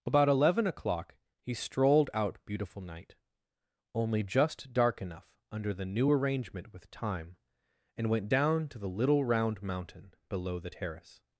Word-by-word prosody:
About 145 -1 +5
eleven 155 +11 +5
o'clock 90 - -3 0.2
he 125 - -5
strolled 135 +5 +4
out 105 -3 -1
beautiful 105 -1 -7
night, 85 -2 -13 0.8
only 110 -1 0
just 135 +5 0
dark 120 -2 +3
enough 85 -4 -11
under 105 -1 -3
the 95 0 -6
new 120 +9 +2
arrangement 130 -8 0
with 90 -4 -18
Time 90 -6 -6 0.6
and 115 -1 -1
went 110 -2 0
down 150 +4 +3
to 135 - -14
the 100 -2 -6
little 135 +10 +3
round 110 -4 +1
mountain 90 -1 -8 0.2
below 90 -3 -4
the - - -9
terrace. - - -10
110 Hz, 155 wpm, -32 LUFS, 95-135 Hz, 0.8 s, About